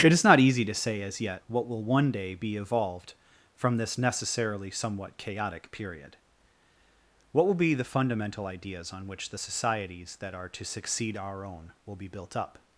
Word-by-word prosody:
It 160 +1 +11
is 170 - +6
not 145 - +12
easy 130 -3 +7
to 105 - -3
say 105 -1 -1
as 100 -1 -7
yet 95 0 -4
what 120 +1 -1
will 115 -2 -5
one 135 +4 +4
day 95 -5 -5
be 105 +3 -5
evolved 100 -3 -2 0.4
from 125 -2 +1
this 115 +1 -2
necessarily 110 -5 0
somewhat 100 -2 -5
chaotic 105 -5 -6
period. - - -11 1.2
What 160 +5 +6
will 200 - +5
be 170 -4 +4
the 125 - -1
fundamental 110 -6 -1
ideas 90 -2 -9
on 95 0 -12
which 95 -1 -8
the - - -9
societies 95 -7 -3
that 95 -2 -8
are 90 0 -10
to - - -11
succeed 110 -2 -3
our 95 0 -8
own 85 -3 -14
will 100 -2 -12
be 100 +1 -12
built 95 -2 -11
up? - - -5
105 Hz, 190 wpm, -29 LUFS, 95-120 Hz, 1.2 s, not